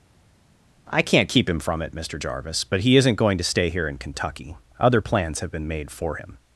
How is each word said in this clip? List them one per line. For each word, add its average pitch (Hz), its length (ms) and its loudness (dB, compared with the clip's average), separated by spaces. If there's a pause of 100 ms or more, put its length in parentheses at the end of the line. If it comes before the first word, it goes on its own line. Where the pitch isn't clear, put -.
(880)
"I 156 120 2
can't 123 260 4
keep 107 220 2
him 80 100 0
from 80 240 -2
it, 76 140 -6
Mister 80 240 -8
Jarvis, 76 480 -6
but 95 160 0
he 127 160 6
isn't 127 180 6
going 101 220 4
to 87 60 -2
stay 87 260 0
here 82 180 -2
in 69 100 -6
Kentucky. 76 600 -10 (220)
Other 120 200 4
plans 87 400 -2
have 82 120 -8
been 78 160 -6
made 76 220 -6
for 80 280 -6
him. - 240 -16 (160)